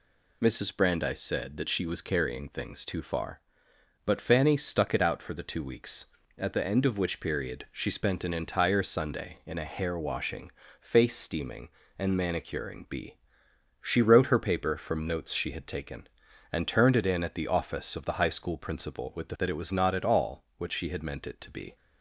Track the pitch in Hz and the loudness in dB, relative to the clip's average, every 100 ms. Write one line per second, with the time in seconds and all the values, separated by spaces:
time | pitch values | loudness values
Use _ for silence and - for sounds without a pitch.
0 | _ _ _ _ 113 - - - 92 85 | _ _ _ _ 2 2 -2 2 2 4
1 | 80 - - 71 67 76 - - 85 82 | 0 0 0 0 -4 -6 -4 -2 -2 -4
2 | - 90 73 64 73 - 58 - - 85 | 0 2 2 -2 -8 -8 -8 -8 -6 -6
3 | - 64 50 - _ _ _ _ _ _ | -4 -4 -4 -10 _ _ _ _ _ _
4 | - 104 - 127 147 147 - - 107 - | -2 -2 4 6 6 4 2 2 2 2
5 | 87 82 - 82 - 82 67 - - - | 2 0 -6 -8 -6 -6 -6 -6 -2 -2
6 | - _ _ - 98 - 92 110 135 101 | -4 _ _ -6 -2 -2 2 2 2 0
7 | 90 - 82 76 65 62 - - 104 - | -2 -2 -2 -2 -4 -8 -12 -6 -4 0
8 | 104 90 87 85 82 - 90 101 95 - | 0 0 -2 -4 -2 0 2 2 0 -2
9 | 76 71 - - - 82 76 - 90 87 | -2 -6 -10 -14 -10 -8 -8 -4 -4 -2
10 | 73 - - - - _ - - - 117 | -4 -4 -6 -8 -14 _ -20 -20 4 4
11 | 120 - - 78 67 55 - _ _ - | 6 2 0 -2 -6 -8 -14 _ _ -4
12 | 98 95 90 85 - 147 110 101 - 67 | 0 2 0 -2 -4 -6 -6 -12 -8 -8
13 | - - _ _ _ _ _ _ - 127 | -8 -16 _ _ _ _ _ _ 0 2
14 | 110 117 127 120 107 85 76 76 - 80 | 8 8 8 2 2 0 0 -4 -4 -4
15 | 80 82 - - 76 73 - - - 60 | -2 -4 -2 -4 -4 -6 -6 -6 -8 -14
16 | - _ _ - _ 82 87 - 127 123 | -14 _ _ -20 _ -2 0 6 6 6
17 | 95 90 85 - 80 87 - 78 - - | 2 0 -2 -4 0 0 0 -2 0 -2
18 | - - 85 - - 80 - 82 78 - | -2 0 0 2 -4 -6 -6 -4 -4 -6
19 | 64 - 78 - 90 78 82 95 92 92 | -8 -8 -8 -4 -2 -2 -2 2 2 2
20 | 101 107 57 - _ _ 87 - 80 82 | 2 2 2 -8 _ _ -6 -4 -4 -4
21 | 73 71 71 - - - 50 - _ _ | -4 -6 -8 -12 -12 -12 -14 -16 _ _